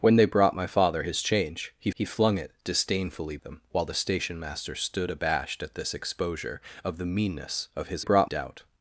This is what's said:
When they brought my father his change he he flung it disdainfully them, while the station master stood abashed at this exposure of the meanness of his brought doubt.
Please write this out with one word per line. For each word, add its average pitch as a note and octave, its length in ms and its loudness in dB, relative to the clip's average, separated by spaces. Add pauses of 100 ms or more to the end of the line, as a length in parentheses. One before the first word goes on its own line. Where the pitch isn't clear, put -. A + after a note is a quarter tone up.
When A2+ 140 8
they A2+ 100 10
brought G2 300 4
my F#2 100 -2
father E2+ 380 2
his E2 180 -4
change E2 560 -2
he - 140 -2
he G#2 140 -4
flung G#2+ 340 2
it - 140 -8 (100)
disdainfully F2 800 -2
them, - 200 -14 (100)
while E2+ 140 0
the D#2+ 100 -8
station F2 420 -2
master D2+ 380 -8
stood F2+ 340 -4
abashed D#2+ 540 -2
at - 100 -12
this - 180 -6
exposure - 720 -6 (220)
of E2+ 140 -4
the F2+ 80 -4
meanness F2+ 720 -2
of D2+ 120 -6
his - 180 -6
brought G2 300 4
doubt. C#2 340 -6 (180)